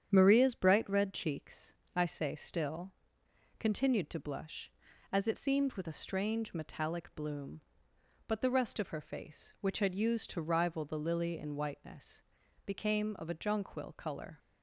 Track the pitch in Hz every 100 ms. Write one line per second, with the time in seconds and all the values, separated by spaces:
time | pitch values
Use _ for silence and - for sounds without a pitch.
0 | _ 196 190 226 262 - 185 202 - 202
1 | 196 - 160 143 - - - _ _ 180
2 | 175 - 147 151 - 170 147 160 185 _
3 | _ _ _ _ _ _ 220 202 269 233
4 | 151 165 147 139 151 - - _ - -
5 | - 202 208 208 - 277 277 202 165 -
6 | - 190 208 226 220 160 151 - 156 170
7 | - - 151 147 139 151 _ _ _ _
8 | _ _ - 220 254 254 247 - 196 156
9 | - 147 - - - - 190 - 196 185
10 | 220 233 - - 156 165 175 165 147 156
11 | 156 170 170 170 151 143 147 - 135 147
12 | - - _ _ _ _ - 196 214 214
13 | 214 208 160 170 214 208 196 - - -
14 | 160 143 - 156 _ _